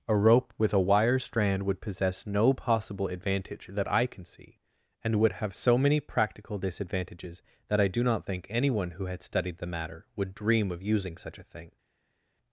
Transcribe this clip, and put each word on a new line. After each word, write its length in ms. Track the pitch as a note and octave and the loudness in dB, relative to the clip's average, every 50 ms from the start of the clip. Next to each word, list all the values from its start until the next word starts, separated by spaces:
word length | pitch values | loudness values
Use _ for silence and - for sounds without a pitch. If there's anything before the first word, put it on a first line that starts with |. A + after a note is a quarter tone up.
| _ | _
A 80 | - G#2+ | 0 2
rope 380 | G#2 G2+ A2 A#2 B2+ - _ - | 4 6 6 6 6 4 _ -2
with 160 | - A2 G2+ - | -2 0 2 2
a 60 | G2 | 2
wire 400 | F#2 F#2+ G2 G#2 A2 A#2+ C3 C3 | 4 6 4 4 4 2 0 0
strand 440 | - - - A2+ G#2 G2+ G2 F#2+ G2 | -2 -2 0 0 2 2 0 0 0
would 180 | G2 F#2+ - | -2 -2 -2
possess 440 | - A2 F#2+ - G2 F#2 F#2+ - - | -4 -8 -4 0 -2 -2 -2 -4 -8
no 280 | G#2+ G2+ G#2 A2 C3 C3+ | -2 0 2 4 4 2
possible 540 | - - - A#2 A2 G#2 - G#2+ F#2+ G2 | 0 0 0 0 0 0 -6 -4 -4 -4
advantage 600 | F2+ F#2 F2+ - G2+ F#2+ G2 F#2 - G2 - - | -4 -4 -4 -2 -2 -2 -2 -2 -6 -12 -12 -12
that 200 | - G2 G2+ G2 | -8 -4 -4 -2
I 200 | - G2 A2 B2 | 0 0 0 0
can 180 | B2+ - - F2 | -2 -4 -14 -16
see, 340 | - - - - - - _ _ _ _ _ _ _ _ _ - | -16 -18 -20 -20 -20 -20 _ _ _ _ _ _ _ _ _ -4
and 160 | A2+ G#2+ G#2 | 0 2 4
would 140 | A2 G#2+ F#2+ | 4 2 2
have 220 | - A2 G2 - | 0 -6 -6 -4
so 220 | - - B2+ A#2+ | -2 2 2 4
many 220 | B2+ C3+ C#3+ D3+ D3+ | 4 4 2 2 0
practical 580 | - - - B2 A2+ G#2+ - - - - G#2 | -2 -2 0 0 0 0 -2 -16 -8 -6 -6
disadvantages 840 | G2 F#2 F#2+ - - G2+ - - F#2 F#2 - F2 E2+ - F2 E2+ - _ _ _ _ _ | -4 -2 -4 -4 -4 -6 -4 -2 -4 -4 -4 -8 -12 -12 -12 -12 -14 _ _ _ _ _
that 120 | _ G#2 G#2 | _ 2 2
I 80 | G2+ | 2
do 160 | F#2+ F#2 A#2+ A#2+ | 2 2 0 2
not 220 | B2 A2+ F#2+ - | 2 0 0 -2
think 240 | - F#2 F2+ - - | -4 -6 -6 -6 -4
anyone 420 | G#2 A#2+ C3+ C#3+ B2 G#2 F#2 F2 | -4 0 0 2 2 0 -2 -2
who 140 | E2+ F2 F#2+ | -4 -6 -6
had 160 | F2+ F#2 F2+ | -6 -6 -8
studied 360 | - - - G2 F2 F#2 E2 | -10 -4 -2 -2 -2 -2 -6
the 80 | - F2+ | -6 -6
matter 420 | F2+ F2 E2+ E2 D#2+ E2 E2 _ _ _ | -6 -4 -6 -6 -8 -10 -14 _ _ _
would 180 | - G2 F#2+ F#2+ | -4 -4 -4 -4
dream 380 | - G#2 G#2+ A#2 A2+ G#2 F#2+ | -2 0 2 2 2 2 -2
of 100 | F2 E2+ | -4 -6
using 360 | F#2+ G#2 G#2+ G#2 F#2+ F2+ E2+ | -2 -2 -2 0 -2 -4 -10
such 200 | - - D#2+ - | -8 -12 -12 -12
a 60 | - - | -14 -20
thing. 280 | _ - E2+ E2 E2 _ _ _ _ _ _ _ _ _ _ _ _ _ _ _ _ | _ -16 -16 -16 -16 _ _ _ _ _ _ _ _ _ _ _ _ _ _ _ _